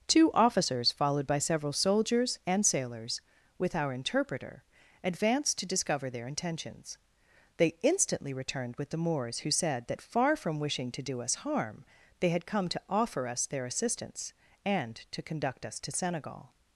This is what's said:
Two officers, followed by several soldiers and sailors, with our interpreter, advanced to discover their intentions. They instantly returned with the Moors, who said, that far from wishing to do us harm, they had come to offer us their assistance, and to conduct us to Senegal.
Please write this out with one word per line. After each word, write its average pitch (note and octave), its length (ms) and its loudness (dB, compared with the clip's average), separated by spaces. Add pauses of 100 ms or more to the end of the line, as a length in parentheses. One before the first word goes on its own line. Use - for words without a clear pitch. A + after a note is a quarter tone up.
Two D#4+ 260 8
officers, F3 580 4
followed C#3+ 360 2
by D3 120 2
several D3 340 0
soldiers A3 720 2
and F#3+ 200 2
sailors, A#2+ 560 0 (360)
with - 180 0
our D3 180 0
interpreter, C3+ 680 -4 (400)
advanced G#3+ 560 2
to G#3 60 -6
discover D3+ 440 -2
their A#2+ 180 -6
intentions. D3 720 -8 (600)
They E3 260 4
instantly A#3+ 500 2
returned B2+ 440 -6
with C#3+ 120 -6
the D#3+ 80 -4
Moors, D#3 420 -2
who D3+ 120 -2
said, C#3+ 360 0
that - 140 -4
far C4+ 340 2
from D#3+ 240 -4
wishing C#3+ 340 -2
to C#3 100 -8
do B2+ 180 -4
us A#2 140 0
harm, F3+ 500 -4 (340)
they F3+ 100 4
had E3+ 160 0
come F#3+ 240 -2
to - 200 -4
offer F#3+ 380 0
us A#2+ 180 -2
their C3 200 -4
assistance, - 680 -4 (320)
and D3 300 0 (160)
to - 100 -8
conduct C#3+ 440 -4
us G#2+ 140 -8
to - 120 -8
Senegal. E3 600 -4 (240)